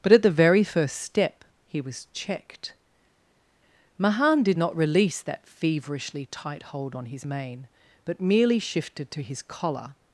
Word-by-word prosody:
But 195 - +1
at 230 0 +12
the 215 -2 +6
very 170 +5 +7
first 165 -8 -1
step, - - -1 0.2
he 150 - -5
was 130 -3 -11
checked. - - -8 1.2
Mahan 265 +10 +4
did 195 -4 +3
not 170 +1 0
release 160 +2 +3
that - - -9
feverishly 145 -3 -4
tight 145 +3 -10
hold 135 -3 -9
on 125 -1 -9
his 135 +3 -12
mane, 135 -3 -8 0.4
but 170 +2 -6
merely 225 +5 +4
shifted 155 -7 -5
to 150 - -7
his 135 -2 -9
collar. 140 -4 -6
160 Hz, 155 wpm, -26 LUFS, 140-195 Hz, 1.2 s, at